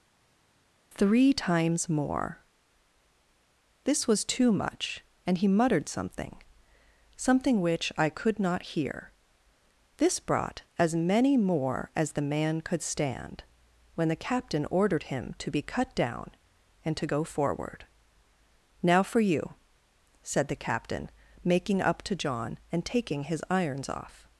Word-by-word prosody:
Three 235 +7 +6
times 170 -4 +1
more. 150 -3 -3 1.4
This 285 +2 +2
was 220 -1 +3
too 250 -3 +4
much, - - -3 0.2
and 180 0 +1
he 210 - +3
muttered 230 +7 +4
something - - -8 0.7
something 260 -3 +3
which 170 -1 0
I 155 0 +4
could 220 +6 -1
not 180 -2 -2
hear; - - -4 0.8
this 335 +5 +3
brought - - -2 0.2
as 170 -1 +3
many 225 +11 +4
more 160 - 0
as 155 -1 0
the 150 - -2
man 155 +2 0
could 165 0 -3
stand; 145 -5 -4 0.5
when 165 -1 +1
the 160 0 -2
captain 250 - -2
ordered 180 -4 +2
him 145 +8 -7
to - - -6
be 150 -1 -1
cut 255 +1 -3
down, - - -3 0.5
and 160 -1 -1
to 165 - -3
go 150 -1 0
forward. 150 -3 -3 1.0
"Now 180 +2 +6
for 235 - +2
you," 175 -10 +1 0.7
said - - 0
the - - -4
captain, - - -4 0.4
making 180 +2 +2
up 170 - +1
to 200 - -3
John 125 -8 -4
and 170 0 -1
taking 155 - -2
his 155 +1 -4
irons 150 -8 -1
off. - - -10
175 Hz, 135 wpm, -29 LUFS, 155-215 Hz, 1.4 s, Three